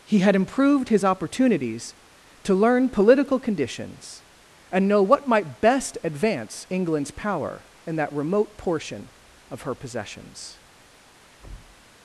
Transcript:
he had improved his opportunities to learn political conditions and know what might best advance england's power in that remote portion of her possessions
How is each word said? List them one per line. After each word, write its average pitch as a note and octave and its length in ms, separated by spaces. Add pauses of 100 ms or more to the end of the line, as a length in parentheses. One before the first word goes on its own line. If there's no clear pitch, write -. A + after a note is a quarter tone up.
he G#3+ 160
had G3 160
improved C4+ 540
his G3+ 160
opportunities F3 880 (480)
to G3 120
learn B3 340
political B3+ 500
conditions A#2 840 (480)
and F#3+ 160
know G3+ 160
what C#4 240
might G3+ 340
best B3 420
advance D#3 640
england's D#3+ 420
power C3 560 (180)
in E3 100
that D3+ 160
remote F3 460
portion D3+ 540 (380)
of C3 120
her C3 120
possessions - 880 (1500)